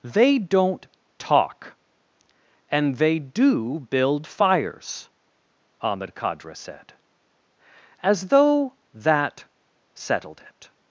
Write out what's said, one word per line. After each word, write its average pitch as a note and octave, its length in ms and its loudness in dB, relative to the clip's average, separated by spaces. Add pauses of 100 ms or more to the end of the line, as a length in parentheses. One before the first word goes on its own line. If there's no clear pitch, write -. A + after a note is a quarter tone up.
"They A#3+ 360 2
don't F#3 480 0 (320)
talk, - 580 0 (920)
and D3 260 0
they D#3 240 0
do C#3+ 600 0
build C#3 460 0
fires," E3+ 840 -2 (720)
Ahmed F#2+ 340 -4
Khadra D#2+ 400 -6
said, - 380 -18 (1080)
as F#3+ 260 0
though C#4+ 480 2 (180)
that D3 520 -2 (480)
settled - 480 -6
it. - 300 -20 (180)